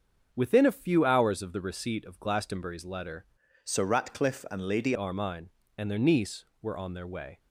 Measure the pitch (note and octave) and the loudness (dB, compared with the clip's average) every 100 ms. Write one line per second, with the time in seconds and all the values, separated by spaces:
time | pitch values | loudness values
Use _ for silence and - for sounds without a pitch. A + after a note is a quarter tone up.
0 | _ _ _ - B2 A#3+ C#4 - F3+ F3 | _ _ _ -4 6 8 6 2 2 4
1 | C3+ B2+ A2+ F#2+ F#2+ F#2+ F2+ - A#2+ A2 | 6 6 4 2 -4 -6 -6 -6 -6 -6
2 | - F2+ G#2+ G#2 - F#2+ F2 E2+ F2 F#2 | -8 -8 -2 -2 -2 -8 -6 -10 -10 -8
3 | F2 E2 _ _ _ _ - - F#2+ A#2+ | -8 -12 _ _ _ _ -6 -2 2 2
4 | - - C#3 - - G2 F#2 G#2+ B2+ A#2 | 0 -2 -2 -2 -10 -6 -2 0 0 -2
5 | G2 F#2 G2+ E2+ F2+ _ _ - G#2 G#2 | -2 -4 -4 -6 -14 _ _ -8 -4 2
6 | C#3+ D3+ G2 - _ _ A2 F2+ F#2 F2+ | 4 4 2 -8 _ _ -8 -6 -8 -8
7 | F2 F2+ C#2 - _ | -10 -10 -10 -14 _